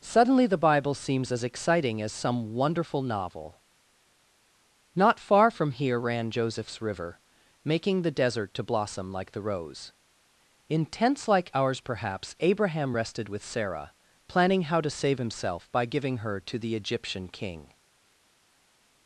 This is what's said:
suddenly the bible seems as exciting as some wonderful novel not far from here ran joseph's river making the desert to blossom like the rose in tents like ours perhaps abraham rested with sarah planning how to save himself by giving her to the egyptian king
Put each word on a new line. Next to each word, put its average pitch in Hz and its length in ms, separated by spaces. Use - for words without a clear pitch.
suddenly 247 460
the 185 100
bible 143 380
seems 131 360
as 120 120
exciting 123 580
as 107 100
some 120 440
wonderful 147 480
novel 90 580
not 202 240
far 214 320
from 151 200
here 123 280
ran 117 320
joseph's 113 500
river 92 380
making 175 380
the 170 100
desert 120 440
to 117 80
blossom 101 480
like 95 200
the 101 120
rose 85 500
in 156 200
tents 269 400
like 190 260
ours 131 260
perhaps 101 600
abraham 160 580
rested 113 320
with 101 160
sarah 87 480
planning 185 360
how 165 180
to 147 100
save 139 280
himself 107 520
by 123 140
giving 127 340
her 104 220
to - 180
the 113 180
egyptian 101 520
king 85 460